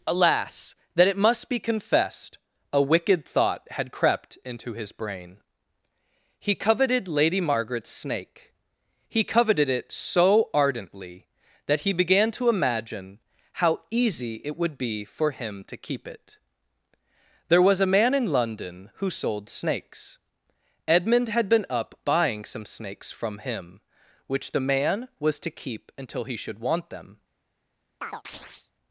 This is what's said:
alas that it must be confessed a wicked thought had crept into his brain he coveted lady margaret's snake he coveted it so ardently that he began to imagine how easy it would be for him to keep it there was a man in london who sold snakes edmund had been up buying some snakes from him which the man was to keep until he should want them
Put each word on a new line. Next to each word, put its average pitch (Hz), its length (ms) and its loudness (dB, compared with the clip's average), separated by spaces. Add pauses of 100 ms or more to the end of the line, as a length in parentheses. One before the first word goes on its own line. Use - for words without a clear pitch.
alas 160 680 0 (200)
that 180 120 8
it 190 100 0
must 220 320 2
be 240 100 -2
confessed - 760 -2 (360)
a 143 80 4
wicked 160 440 2
thought 107 460 0
had 131 200 -6
crept - 520 0
into 120 300 -8
his 104 180 -8
brain 95 460 -10 (1000)
he 202 160 -2
coveted 226 520 2
lady 160 320 2
margaret's 117 520 -2
snake - 600 -6 (540)
he 226 160 0
coveted 196 460 2
it 127 220 -2
so 190 600 4
ardently 101 760 -2 (400)
that 147 140 2
he 196 120 0
began 185 380 2
to 240 180 2
imagine 113 680 -2 (360)
how 165 260 2 (100)
easy 139 520 0
it 147 140 -6
would 160 200 -2
be 107 280 -4
for 151 260 -2
him 104 340 -8
to - 120 -12
keep - 300 -8
it - 300 -16 (1080)
there 180 140 6
was 185 200 6
a 185 100 2
man 220 220 4
in 254 180 0
london 104 640 -2
who 196 140 -4
sold 107 400 -2
snakes - 680 -6 (680)
edmund 220 420 2
had 214 180 0
been 220 220 4
up 120 260 -2 (100)
buying 143 400 0
some 110 200 -6
snakes - 460 -8
from 104 280 -6
him 98 420 -8 (460)
which - 260 -4
the 143 80 0
man 143 480 0 (100)
was 151 220 0
to - 100 -6
keep - 460 -10
until 131 260 -6
he 120 140 -8
should 107 220 -8
want 143 300 -2
them 92 300 -14 (1700)